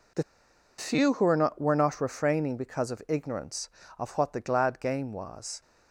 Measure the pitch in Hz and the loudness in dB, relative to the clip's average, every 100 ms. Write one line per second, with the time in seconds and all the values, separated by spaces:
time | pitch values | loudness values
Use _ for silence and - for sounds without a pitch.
0 | _ - - _ _ _ _ - - - | _ -6 -6 _ _ _ _ -14 -2 2
1 | 285 - 185 156 156 - 147 147 147 - | 4 4 4 4 2 2 0 4 2 2
2 | 135 - 147 156 147 120 131 - 123 117 | -4 0 2 2 0 -4 -6 -4 -4 -4
3 | - 151 143 110 71 - - - - - | -2 -2 -2 -6 -6 -10 -12 -16 -20 -10
4 | 123 - 143 123 120 127 131 127 127 135 | -6 0 0 -2 0 2 2 0 -4 -2
5 | 131 101 92 - - - _ _ _ | -4 -8 -10 -12 -12 -14 _ _ _